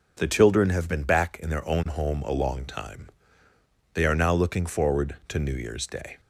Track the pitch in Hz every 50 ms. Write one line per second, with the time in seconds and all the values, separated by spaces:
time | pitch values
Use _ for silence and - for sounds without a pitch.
0 | _ _ _ - - 73 - - 107 104 98 107 101 92 90 90 82 82 82 73
1 | 71 71 82 82 85 85 - - - 82 78 73 - 80 80 85 82 80 76 80
2 | 76 73 73 73 67 64 67 67 69 64 65 67 65 62 - - 53 50 52 -
3 | 71 - _ _ _ _ _ _ _ _ _ _ _ _ _ _ _ _ _ 82
4 | 82 78 78 80 82 85 87 87 90 85 - 92 87 85 - - 78 73 69 71
5 | 71 67 65 - - - - 78 73 69 65 64 58 57 57 - - - - -
6 | - - - _ _